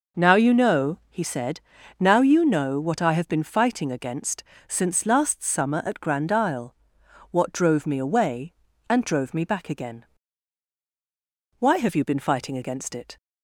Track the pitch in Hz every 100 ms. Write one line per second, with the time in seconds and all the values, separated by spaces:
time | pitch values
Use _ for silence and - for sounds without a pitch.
0 | _ - 175 196 233 240 247 156 139 -
1 | _ - 165 143 123 165 _ _ - _
2 | 185 220 269 311 320 170 135 139 160 156
3 | 170 160 170 156 156 214 240 - 143 123
4 | 127 131 - - _ - _ - 180 180
5 | 214 254 302 - - - 139 151 - -
6 | 165 143 160 214 208 131 120 _ _ _
7 | _ - - 170 - - 170 156 156 139
8 | 135 226 180 120 151 _ _ _ _ 247
9 | - 151 135 160 165 196 - 151 123 117
10 | _ _ _ _ _ _ _ _ _ _
11 | _ _ _ _ _ _ 254 349 233 156
12 | 135 139 - 131 - 131 123 131 - 120
13 | - - _ _